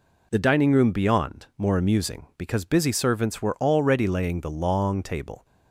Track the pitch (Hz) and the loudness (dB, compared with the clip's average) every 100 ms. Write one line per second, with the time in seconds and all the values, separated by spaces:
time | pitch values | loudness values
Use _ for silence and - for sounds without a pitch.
0 | _ _ _ 110 131 147 143 135 120 95 | _ _ _ 0 2 4 4 4 4 2
1 | 98 113 67 67 - - 101 92 92 107 | 2 2 0 -10 -20 -4 0 2 2 0
2 | 87 - - - 87 113 90 165 151 110 | -2 -10 -16 -14 -6 -6 0 0 0 -2
3 | 127 110 113 - 104 - 135 156 139 131 | -2 0 -2 -2 -6 -2 0 2 2 0
4 | 101 92 87 87 80 78 87 95 98 98 | 0 0 -2 -4 -6 -4 -2 0 0 -4
5 | 90 80 67 52 _ _ _ | -6 -8 -10 -16 _ _ _